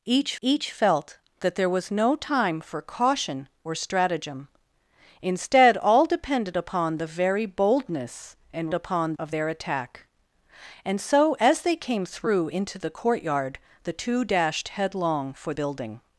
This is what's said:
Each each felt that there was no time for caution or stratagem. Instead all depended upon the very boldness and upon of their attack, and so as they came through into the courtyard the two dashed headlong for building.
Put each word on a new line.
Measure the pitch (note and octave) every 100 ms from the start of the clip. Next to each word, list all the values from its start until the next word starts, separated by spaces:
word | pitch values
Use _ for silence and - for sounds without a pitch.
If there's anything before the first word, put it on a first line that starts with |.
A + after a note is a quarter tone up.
Each | - B3+ C#4 -
each | B3+ C#4+ -
felt | - G#3 D3+ - - _ _
that | F#3
there | G3 F#3
was | F#3 F3
no | G3+ A3+ D#4
time | - C#4 G3+ D#3+
for | - D#3
caution | - - B3 C#4 - C3+ C#3 _
or | D#3+
stratagem. | D#3+ - F#3+ F3+ D#3+ D3 C3+ C#3 _ _ _ _ _ - _
Instead | F#3 F#3 - C4 B3 G3+
all | G3+ A#3
depended | D#4+ E4+ - C4+ F#3+ F3
upon | E3+ F#3 E3 D#3+
the | D#3+
very | D#3+ F#3 G3 A3
boldness | - G3+ C4+ C4 D#3+ A#2+ - - - _
and | E3 D#3+
upon | E3+ - F3 D#3+ D#3
of | D#3
their | D#3 D#3
attack, | D#3+ - C#3 B2 - _ _ _ _ _ - - -
and | - G3
so | - C#4+ D#4 -
as | A#3 D#4
they | F4 E4
came | - A3+
through | F3+ - A3+ G3 D#3+
into | E3 G3+ F#3+
the | A3+
courtyard | - A#3 A#3 E3 C#3+ C3+ - _ _
the | -
two | - A#3+ B3
dashed | A#3+ F#3+ D#3+ - -
headlong | - G3 F#3+ E3+ D3+ C3+
for | C3 -
building. | D3 C#3+ C#3 A#2 A2+ _